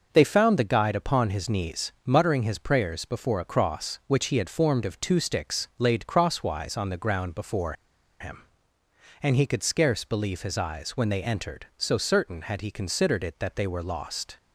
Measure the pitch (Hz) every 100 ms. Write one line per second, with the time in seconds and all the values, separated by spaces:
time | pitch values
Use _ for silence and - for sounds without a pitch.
0 | _ 160 143 202 226 190 107 120 107 104
1 | - 131 113 101 90 101 82 - - _
2 | - 139 170 139 113 101 - 139 92 -
3 | - 117 - 101 85 127 92 76 - -
4 | _ 135 - 131 90 - 160 131 101 -
5 | - 180 - 98 - - - - 120 117
6 | - 180 170 - 98 76 - - 98 87
7 | 113 95 92 82 - 104 82 76 _ _
8 | _ _ - - _ _ _ _ _ _
9 | - - 147 127 143 107 - - 156 110
10 | - 107 104 92 98 101 85 78 71 -
11 | 110 98 117 104 - - - _ - 120
12 | - 202 - 85 - 101 104 - 92 -
13 | 185 104 87 - 95 - 98 87 87 82
14 | - - - - _